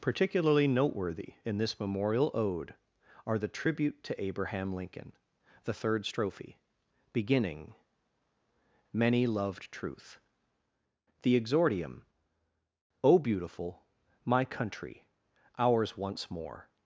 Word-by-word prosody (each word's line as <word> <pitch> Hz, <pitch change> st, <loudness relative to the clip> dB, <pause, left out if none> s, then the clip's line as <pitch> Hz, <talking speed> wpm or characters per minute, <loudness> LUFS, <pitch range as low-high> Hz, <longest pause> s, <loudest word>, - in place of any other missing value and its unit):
Particularly 160 Hz, -7 st, +4 dB
noteworthy 125 Hz, -, 0 dB
in 105 Hz, -3 st, -2 dB
this 110 Hz, 0 st, -1 dB
memorial 105 Hz, +7 st, +1 dB
ode 100 Hz, -7 st, -2 dB, 0.5 s
are 110 Hz, 0 st, +1 dB
the 105 Hz, 0 st, -2 dB
tribute 150 Hz, +2 st, -1 dB
to -, -, -6 dB
Abraham 95 Hz, 0 st, -3 dB
Lincoln, 90 Hz, -1 st, -10 dB, 0.5 s
the -, -, -3 dB
third 110 Hz, -2 st, -1 dB
strophe, 95 Hz, -6 st, -4 dB, 0.6 s
beginning, 105 Hz, -, 0 dB, 1.2 s
"Many 120 Hz, +3 st, +4 dB
loved 100 Hz, -4 st, -3 dB
Truth:" -, -, -10 dB, 1.0 s
the 125 Hz, 0 st, +5 dB
exordium 110 Hz, -, +1 dB, 1.0 s
"O 180 Hz, -, +10 dB
Beautiful! 90 Hz, -, -4 dB, 0.4 s
my 125 Hz, +1 st, +4 dB
Country! 125 Hz, -5 st, -7 dB, 0.5 s
ours 120 Hz, -3 st, +3 dB
once 100 Hz, +1 st, -5 dB
more!" 85 Hz, -2 st, -10 dB
110 Hz, 100 wpm, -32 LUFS, 95-125 Hz, 1.2 s, O